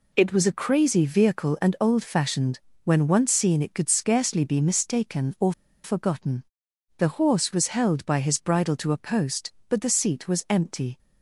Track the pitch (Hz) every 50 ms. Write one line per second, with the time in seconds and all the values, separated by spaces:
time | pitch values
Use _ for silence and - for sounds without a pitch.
0 | _ _ _ - 190 185 190 196 175 196 - - - - 262 302 302 262 - 185
1 | 156 139 151 196 214 220 190 - - 143 147 - 180 196 185 - 214 220 233 233
2 | - - - 170 143 135 - 139 131 127 127 - _ - - - _ 170 165 156
3 | 151 143 180 214 262 247 - - - 190 165 151 147 - _ - 165 - - -
4 | - 220 220 254 247 - - 175 147 - 143 143 147 165 185 - - - 240 240
5 | 220 _ - 147 131 131 175 _ 190 185 175 _ _ _ _ _ - - 208 185
6 | - 196 156 - _ 143 127 123 - _ _ _ _ _ _ _ _ _ _ _
7 | 180 156 - - 311 302 254 170 - - - 180 - - - 226 240 208 160 143
8 | - - 147 143 135 151 143 - _ - 170 170 175 165 151 - - 151 151 -
9 | - - 226 226 156 135 - - - - _ - _ _ 247 214 - 247 - -
10 | - 214 143 127 - - 180 175 - _ 208 190 165 170 - - 131 123 127 _
11 | _ _ _ _